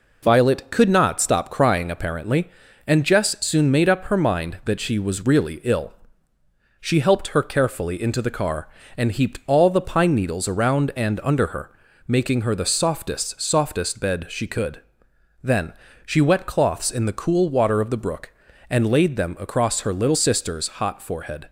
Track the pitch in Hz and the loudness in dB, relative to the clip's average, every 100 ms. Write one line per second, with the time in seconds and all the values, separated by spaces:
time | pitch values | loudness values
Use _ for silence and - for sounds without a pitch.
0 | _ _ 117 120 127 131 - - 214 190 | _ _ 4 4 4 0 -2 2 4 6
1 | 120 - - 92 - - 135 90 87 82 | 2 0 0 0 -2 0 2 2 -2 -6
2 | 87 82 98 143 180 - - _ - 156 | -6 -6 -2 -2 -2 -14 -20 _ 0 2
3 | 143 196 208 - - 156 147 139 170 185 | 4 2 2 -6 -2 2 4 4 2 0
4 | - 202 139 87 82 90 - 104 - 107 | 0 0 2 0 -4 -6 -4 -4 -2 -2
5 | 98 98 104 147 80 80 120 95 69 - | -2 -2 2 2 2 -6 -2 -2 -2 -16
6 | - _ _ _ _ _ _ _ - 165 | -20 _ _ _ _ _ _ _ 0 2
7 | 147 190 - 151 - 143 127 - 87 90 | 4 2 2 -2 0 0 0 0 -6 -2
8 | 117 123 120 - 90 78 - - - - | -2 -2 -4 -4 -4 -4 -10 -20 -18 -4
9 | 117 101 123 - - 143 180 185 185 165 | -2 0 -2 -2 0 4 6 4 0 0
10 | 175 131 90 85 95 92 120 139 143 - | 2 2 0 -4 -4 0 0 2 0 -2
11 | 107 107 139 143 98 - - _ _ _ | -2 -2 0 0 0 -4 -12 _ _ _
12 | - 123 127 123 113 98 87 - 165 151 | -2 0 2 -2 0 -2 -2 0 -2 -2
13 | - - - - - 156 147 - 87 - | -8 -6 -8 -8 0 0 0 -4 -6 -4
14 | 98 90 82 - 110 - 85 - _ _ | -4 -4 -6 -8 -6 -4 -6 -8 _ _
15 | _ _ _ _ 123 117 80 - - - | _ _ _ _ 0 0 0 -12 -20 -20
16 | - 156 147 185 - - 123 80 - 123 | -2 2 4 2 0 0 0 0 -6 -2
17 | 110 104 - 175 180 131 110 107 110 120 | -2 -2 -2 0 2 2 2 2 0 -2
18 | 101 78 - _ _ - - 120 110 131 | -4 -8 -14 _ _ -20 -2 0 2 4
19 | 175 113 87 82 95 131 117 - 110 92 | 2 0 -4 -6 -6 -2 0 -2 -4 -2
20 | 123 156 - 113 - 80 - - 101 - | 0 2 0 0 -4 -8 -8 -4 -6 -6
21 | - 85 - 76 - | -10 -8 -8 -14 -14